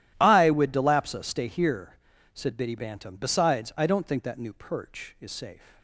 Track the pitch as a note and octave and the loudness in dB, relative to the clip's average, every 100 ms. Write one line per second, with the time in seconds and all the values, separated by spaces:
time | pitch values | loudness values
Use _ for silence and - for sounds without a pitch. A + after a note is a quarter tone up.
0 | _ - G3 G#3 E3 D3 C#3 C3+ C#3 D3 | _ 2 6 8 6 4 2 2 2 2
1 | - - - - A#2+ - E3+ G#2+ F2+ _ | -2 -10 -8 -6 -6 -2 -2 -2 -10 _
2 | _ _ _ - C#3 A#2+ B2 A2+ A2+ G#2 | _ _ _ -8 -8 -4 -6 -6 -10 -10
3 | G2+ F#2 C3 - E3 C3 A2 - D#3 G3 | -14 -8 -4 2 2 0 -4 -4 0 0
4 | - C3+ B2 A#2 A#2 - - C#3+ - - | -2 -4 -4 -8 -10 -12 -10 -10 -8 -16
5 | - _ G#2+ - A2 - - _ | -18 _ -14 -12 -14 -16 -20 _